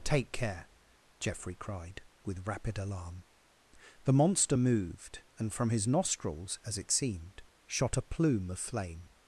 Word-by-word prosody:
"Take 145 -5 +1
care!" 110 -10 -4 0.5
Geoffrey 90 - -4
cried, 95 +1 -10 0.2
with 95 0 -7
rapid 110 0 -5
alarm. 90 -2 -8 0.8
The 135 - +5
monster 150 0 +7
moved, 115 -9 +1
and 110 -2 -3
from 120 -1 +1
his 115 -2 +2
nostrils 100 - 0
(as 110 -3 -3
it 95 - -6
seemed) 100 - +1 0.2
shot - - 0
a - - +3
plume 130 - +1
of 90 0 -7
flame. 90 -1 -6
100 Hz, 140 wpm, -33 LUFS, 90-125 Hz, 0.8 s, monster